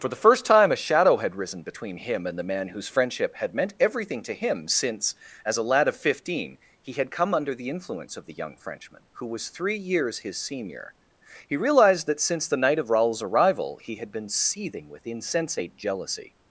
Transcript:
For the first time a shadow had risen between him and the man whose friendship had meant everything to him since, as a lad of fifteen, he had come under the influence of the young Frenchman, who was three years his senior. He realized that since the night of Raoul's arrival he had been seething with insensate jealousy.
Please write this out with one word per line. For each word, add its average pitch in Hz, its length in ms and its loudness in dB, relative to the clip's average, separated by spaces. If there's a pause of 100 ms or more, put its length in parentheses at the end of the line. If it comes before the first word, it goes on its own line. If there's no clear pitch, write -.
For 131 80 -4
the 123 180 2
first 247 200 6
time 214 240 8
a 123 140 -2
shadow 160 320 6
had 101 180 -4
risen 92 260 -6
between 92 360 -10
him 98 280 -4
and 87 100 -4
the 87 140 -6
man 95 200 -4
whose 98 200 -10
friendship 123 460 0
had 98 180 -4
meant 160 260 -4
everything 196 440 0
to 113 100 -8
him 98 340 -4
since, 110 460 -2 (320)
as 110 120 -2
a 117 60 -2
lad 135 240 4
of 127 80 0
fifteen, 135 640 -4 (240)
he 131 120 -14
had 131 180 -4
come 180 240 0
under 143 180 -2
the 123 160 -8
influence 131 480 -10
of 85 80 -16
the 82 80 -16
young 78 240 -10
Frenchman, - 540 -14
who - 160 -12
was 113 220 -8
three 202 280 -4
years 175 480 -2
his 95 160 -8
senior. 95 540 -10 (520)
He 143 80 -2
realized 202 520 6
that 147 120 0
since 165 280 -2
the 143 100 2
night 135 220 4
of 120 100 -4
Raoul's 113 320 4
arrival 101 580 2
he 110 180 -8
had 107 140 -10
been 107 160 -6
seething 104 640 -4
with 73 160 -16
insensate 117 680 -4
jealousy. 95 600 -6 (140)